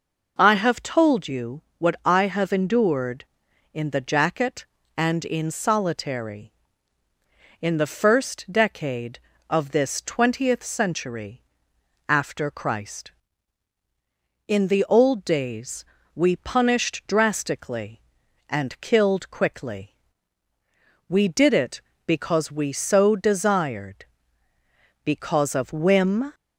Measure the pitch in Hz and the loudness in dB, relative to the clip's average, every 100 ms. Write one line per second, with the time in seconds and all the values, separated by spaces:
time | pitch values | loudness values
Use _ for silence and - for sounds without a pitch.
0 | _ _ _ - 196 208 240 240 - - | _ _ _ 4 4 6 0 -2 0 2
1 | 320 240 156 131 117 143 _ _ 170 170 | 4 2 -2 -8 -8 -12 _ _ -2 0
2 | 160 185 202 190 196 190 185 233 208 139 | 2 4 2 -2 -2 0 2 2 2 0
3 | 127 123 - _ _ _ _ 156 151 139 | -4 -8 -16 _ _ _ _ -8 -4 -4
4 | 131 151 160 - 247 - - _ _ - | 0 2 2 0 -4 -4 -20 _ _ -4
5 | 165 165 - 160 160 - - 214 185 151 | -2 -2 -4 -6 -6 -4 0 0 0 -4
6 | 143 123 110 104 107 _ _ _ _ _ | -6 -8 -8 -12 -18 _ _ _ _ _
7 | _ _ _ _ _ _ 165 160 147 - | _ _ _ _ _ _ -2 0 -2 4
8 | 214 247 - - - 214 214 - 147 123 | 4 4 0 -12 -4 0 0 0 -6 -6
9 | 120 127 _ _ _ 160 139 151 139 - | -10 -14 _ _ _ -2 0 -2 -2 -4
10 | - - 240 240 262 240 - - 202 156 | -8 0 0 2 -2 -2 -4 -4 -4 -4
11 | 135 117 101 120 _ _ _ _ _ _ | -8 -10 -12 -16 _ _ _ _ _ _
12 | - 147 - - 147 - 147 110 104 - | 0 0 0 -6 -8 -4 -6 -6 -8 -16
13 | - _ _ _ _ _ _ _ _ _ | -18 _ _ _ _ _ _ _ _ _
14 | _ _ _ _ - 208 190 196 - 214 | _ _ _ _ -2 0 2 2 4 6
15 | 262 240 - 151 127 110 123 - - _ | 6 2 -2 -2 -2 -8 -12 -14 -16 _
16 | _ - 180 180 - 247 240 240 - - | _ 0 0 0 -2 0 2 0 -2 -6
17 | - 202 220 190 - 147 - 117 104 113 | -2 2 2 -2 -6 -8 -6 -8 -8 -16
18 | _ _ _ _ _ 143 131 - - 226 | _ _ _ _ _ -4 -4 -8 0 2
19 | 202 190 - - 180 - 131 101 98 _ | 4 0 -6 -4 -4 -4 -12 -12 -14 _
20 | _ _ _ _ _ _ _ _ _ _ | _ _ _ _ _ _ _ _ _ _
21 | _ 185 202 156 285 202 123 - _ _ | _ 0 0 4 4 4 0 -8 _ _
22 | - 160 - 165 151 147 143 135 - 196 | -4 -4 0 -2 -2 -4 -4 -4 2 4
23 | 202 214 214 196 208 196 151 107 98 98 | 4 2 0 0 0 0 -2 -6 -12 -18
24 | - _ _ _ _ _ _ _ _ _ | -20 _ _ _ _ _ _ _ _ _
25 | - 147 - 156 147 139 127 156 175 196 | -4 -4 0 0 0 -2 -4 -2 2 4
26 | 190 208 277 _ _ | 2 0 -4 _ _